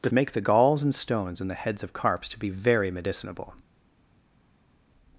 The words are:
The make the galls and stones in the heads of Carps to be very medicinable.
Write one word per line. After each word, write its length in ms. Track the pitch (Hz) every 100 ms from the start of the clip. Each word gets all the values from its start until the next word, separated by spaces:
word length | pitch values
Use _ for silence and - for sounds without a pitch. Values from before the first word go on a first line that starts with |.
The 60 | 123
make 220 | 120 139
the 100 | 113
galls 420 | 101 107 131 151
and 100 | 143
stones 480 | - - 117 90 87
in 60 | 95
the 80 |
heads 300 | 87 110 104
of 100 | 95
Carps 340 | - 113 90 -
to 100 | -
be 100 | 104
very 400 | 95 117 117 98
medicinable. 640 | 90 95 92 98 90 - - _ _ _ _ _ _ _ _ _ _ _ _ _ _ _